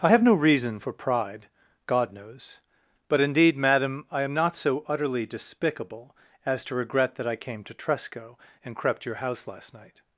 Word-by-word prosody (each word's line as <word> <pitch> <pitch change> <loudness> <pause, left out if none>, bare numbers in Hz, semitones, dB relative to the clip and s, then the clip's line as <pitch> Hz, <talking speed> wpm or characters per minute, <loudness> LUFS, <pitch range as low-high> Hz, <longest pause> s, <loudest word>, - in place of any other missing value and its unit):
"I - - +6
have 235 +2 +7
no 240 -2 +8
reason 140 - +3
for - - -7
pride, 110 -5 -3 0.4
God 125 -4 +1
knows, 110 +6 -13 0.5
but 150 - +3
indeed, 145 +2 +5
Madam, 135 +1 +2
I 140 -2 -1
am 140 0 -3
not 170 +3 +1
so 150 -2 0
utterly 145 -6 -2
despicable 120 +6 -4 0.3
as 130 -1 +1
to 130 - -5
regret 130 +1 0
that - - -6
I 115 - -1
came 110 -4 -10
to - - -14
Tresco 120 0 -4 0.2
and 120 -2 -12
crept - - -2
your 120 -3 -6
house 125 0 -5
last - - -12
night. - - -23
130 Hz, 185 wpm, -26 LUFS, 120-145 Hz, 0.5 s, no